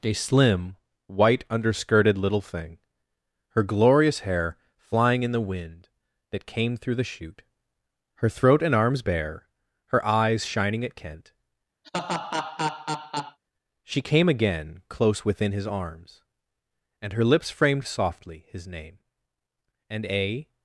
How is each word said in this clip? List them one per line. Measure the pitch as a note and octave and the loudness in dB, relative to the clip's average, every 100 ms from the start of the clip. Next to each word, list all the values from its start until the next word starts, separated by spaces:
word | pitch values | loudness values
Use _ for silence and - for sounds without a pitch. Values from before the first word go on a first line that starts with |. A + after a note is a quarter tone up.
A | A#2 | -2
slim, | G#2 - C3 C3 F#2 F2+ F#2+ _ _ | -4 2 4 6 4 -2 -14 _ _
white | - G2 G#2+ B2 - | -10 2 4 4 -2
underskirted | A2+ A2+ G#2 - A2 G#2 G2 | -2 -2 -2 2 4 6 4
little | G2 G#2 | 0 -2
thing, | - E2+ D#2+ E2 _ _ _ _ _ _ _ | -4 -10 -10 -16 _ _ _ _ _ _ _
her | - | -2
glorious | G2+ G#2 A#2 C#3+ D#3 - | 0 4 6 6 4 0
hair | G2 F2+ E2+ - _ | -4 -2 -2 -8 _
flying | _ _ A2+ A#2+ B2 | _ _ 2 2 2
in | A#2+ | 0
the | A#2 G2+ | -2 -4
wind | F#2 E2 E2 _ _ _ _ _ | -6 -8 -16 _ _ _ _ _
that | G2+ - | -10 -6
came | - A#2 | -4 -4
through | A#2+ - | -4 -4
the | B2 | -4
Chute, | A#2+ - E2 - _ _ _ _ _ _ _ | -4 -8 -14 -16 _ _ _ _ _ _ _
her | _ A2+ | _ -2
throat | - C3 D3 | 4 4 6
and | D#3+ | 4
arms | A2+ A2+ C3+ | 2 2 0
bare, | G#2+ E2+ D#2 D#2 _ _ _ _ _ | -2 -2 -4 -10 _ _ _ _ _
her | B2 | -2
eyes | G#2+ A2 A2 A2+ | 2 2 2 0
shining | - A2+ G2+ A2 | -2 -2 -2 -2
at | B2 | -8
Kent, | - F2 D#2+ _ _ _ _ _ _ - F3+ - F3 - D#3+ D#3 - D#3 - - D3+ - D3 D3+ _ _ _ _ _ | -10 -16 -16 _ _ _ _ _ _ -12 -10 -6 -8 -6 -8 -8 -6 -6 -6 -8 -10 -8 -10 -10 _ _ _ _ _
she | - C#3+ | -6 -6
came | - D3+ F3+ | 2 4 4
again | B2+ G#2+ E2 D#2 F2 _ | 4 2 0 -8 -16 _
close | - A2 G#2+ G#2+ | 2 2 2 -2
within | G2 G#2 | 0 -2
his | G2+ G2+ | -2 -6
arms, | G2+ E2+ E2 E2+ - _ _ _ _ _ _ _ _ | -6 -8 -12 -20 -20 _ _ _ _ _ _ _ _
and | G#2 | -8
her | G2+ | 0
lips | A#2 D#3+ - | 4 4 2
framed | - D3 C#3 - | 0 2 2 -4
softly | - F#2+ - F2 D#2+ _ | -2 -2 -2 -16 -18 _
his | F#2+ F2 | -14 -12
name. | E2+ D#2 F#2 _ _ _ _ _ _ _ _ _ | -14 -14 -20 _ _ _ _ _ _ _ _ _
And | G#2+ G#2+ | -8 -2
a | G2 G2 A#2+ D#3 _ | -2 -2 -4 -10 _